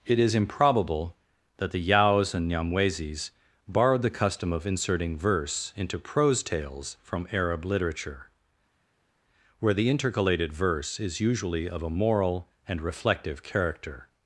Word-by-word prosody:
It 120 - +3
is 115 -2 +5
improbable 100 - +2 0.4
that - - -3
the 90 - -2
Yaos 100 +2 +5
and 85 -2 -1
Nyamwezis 85 -2 -1 0.4
borrowed 125 +3 +4
the 120 - +2
custom 100 -5 -1
of 85 +3 -4
inserting 90 -3 -1
verse 80 -4 -1
into 95 -3 -5
prose 145 -4 +2
tales 70 -2 -6
from 90 +1 -6
Arab 85 -4 -1
literature, 95 -4 -4 1.3
where 110 -2 +3
the 110 +5 +2
intercalated 100 - +1
verse 75 -1 -2
is 90 -6 -4
usually 95 -7 -1
of 85 -2 -7
a 80 - -4
moral 90 -1 +1 0.2
and 85 -4 -4
reflective 85 +1 -2
character. - - -4
90 Hz, 135 wpm, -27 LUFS, 85-105 Hz, 1.3 s, is